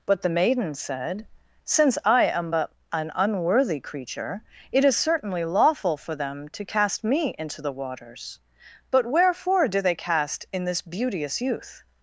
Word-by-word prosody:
But 200 -2 +2
the 180 -2 +1
maiden 185 - +2
said, 140 +10 -6 0.4
'Since 300 -5 +4
I 225 +5 +6
am 170 -1 0
but 160 -1 -1 0.2
an 160 -1 -2
unworthy 190 - +2
creature, 145 - -8 0.3
it 270 +1 +4
is 275 -3 +6
certainly 210 - 0
lawful 180 - +3
for 160 +2 -7
them 145 0 -6
to 205 - -6
cast 210 +1 0
me 275 +5 0
into 155 -1 -7
the 145 -2 -3
waters; 130 -3 -10 0.5
but 260 -2 +4
wherefore 360 +4 +3
do 195 -2 0
they 180 -2 +2
cast 160 -3 -1
in 185 -1 -2
this 180 -1 -1
beauteous 180 - -3
youth?' 250 -2 -5
185 Hz, 160 wpm, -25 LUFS, 155-245 Hz, 0.5 s, I